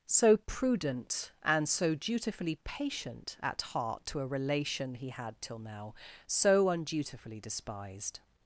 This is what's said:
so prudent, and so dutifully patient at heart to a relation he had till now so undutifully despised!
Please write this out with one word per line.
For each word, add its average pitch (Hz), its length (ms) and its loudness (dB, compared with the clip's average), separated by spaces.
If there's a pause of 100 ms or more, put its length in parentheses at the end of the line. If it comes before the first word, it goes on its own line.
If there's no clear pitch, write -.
so 220 300 8
prudent, 165 920 -2 (120)
and 151 260 4
so 160 240 2
dutifully 185 680 -4
patient - 800 -8
at - 200 -4
heart - 460 -4
to - 120 -4
a 135 80 -2
relation 135 680 -2
he 127 140 -8
had 120 320 -10
till 113 180 -10
now 107 340 -10 (320)
so 196 440 6
undutifully 147 680 -2
despised! 101 800 -8 (260)